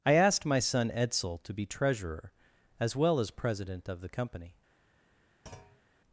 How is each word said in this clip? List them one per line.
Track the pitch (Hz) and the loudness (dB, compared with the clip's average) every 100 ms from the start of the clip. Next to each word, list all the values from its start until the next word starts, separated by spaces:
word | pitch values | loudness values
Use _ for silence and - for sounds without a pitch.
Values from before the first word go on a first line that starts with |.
I | 139 | 6
asked | 156 196 - 156 | 6 6 4 2
my | 131 | 2
son | - 127 117 | 2 0 0
Edsel | 117 120 - 92 85 | 0 0 0 -4 -6
to | - | -8
be | 101 101 | -6 -6
treasurer | - 139 113 90 80 - _ _ _ _ _ | 0 0 0 -4 -8 -12 _ _ _ _ _
as | 117 131 | -4 2
well | 165 156 | 2 2
as | 104 | 0
president | - 123 107 92 90 - | -2 -4 -4 -6 -8 -8
of | 90 | -10
the | 92 | -8
company. | - 123 87 82 - _ _ _ _ _ _ _ _ - - - _ _ _ _ | -6 -6 -8 -14 -18 _ _ _ _ _ _ _ _ -18 -18 -20 _ _ _ _